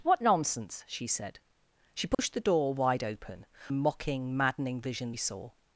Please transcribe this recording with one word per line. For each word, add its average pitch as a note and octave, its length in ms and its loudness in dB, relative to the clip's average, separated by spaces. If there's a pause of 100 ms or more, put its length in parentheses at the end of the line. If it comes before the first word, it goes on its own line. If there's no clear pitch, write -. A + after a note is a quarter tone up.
what E4+ 180 4
nonsense!" D#3+ 640 2
she - 180 -6
said. G2+ 320 -4 (560)
She - 140 -4
pushed - 260 0
the A#3+ 60 -2
door D#3 340 4
wide B2+ 300 2
open. G#2 420 -8 (240)
Mocking, C#3 640 -2
maddening C3 460 0
vision B2 340 -6
saw? G#2 340 -6 (260)